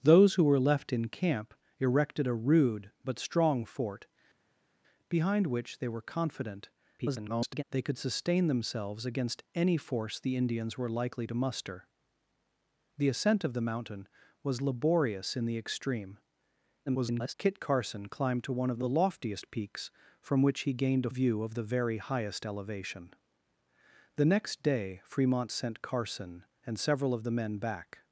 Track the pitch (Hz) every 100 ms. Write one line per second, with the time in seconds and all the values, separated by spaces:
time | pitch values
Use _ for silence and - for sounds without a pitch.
0 | 143 170 202 - 151 139 131 147 - 120
1 | 113 - 180 117 110 - _ _ 131 131
2 | 147 - 127 117 117 165 131 107 98 _
3 | 131 123 - 170 160 131 110 - 110 98
4 | - _ _ _ _ _ _ _ _ _
5 | _ 170 170 208 170 120 117 - 123 113
6 | - 165 165 - 110 98 - _ _ _
7 | 127 123 107 113 120 - - 135 - 131
8 | 131 - - 175 175 127 110 117 101 107
9 | 123 120 120 - _ 175 180 165 - 120
10 | 110 - 131 127 123 113 113 117 120 117
11 | 123 - 110 117 131 - - 92 _ _
12 | _ _ _ _ _ _ _ _ _ -
13 | 143 123 208 214 151 120 117 113 120 101
14 | 92 _ _ _ 143 127 139 123 151 170
15 | 135 98 - 127 117 113 - - 139 120
16 | 95 101 _ _ _ _ _ _ - 131
17 | 120 120 123 - 196 196 - 135 113 104
18 | 101 - 131 123 131 123 127 120 123 143
19 | 190 - 113 98 - 117 104 - - _
20 | - _ - 139 139 139 - 123 135 131
21 | 123 127 131 107 110 110 107 123 120 110
22 | - 131 104 - 110 101 98 101 92 92
23 | 87 - _ _ _ _ _ _ _ -
24 | _ - 147 202 - - 151 127 95 92
25 | - - 131 123 117 - 120 110 - 127
26 | 110 - 90 87 _ _ - 110 - 143
27 | 135 120 117 117 110 104 113 92 - -
28 | _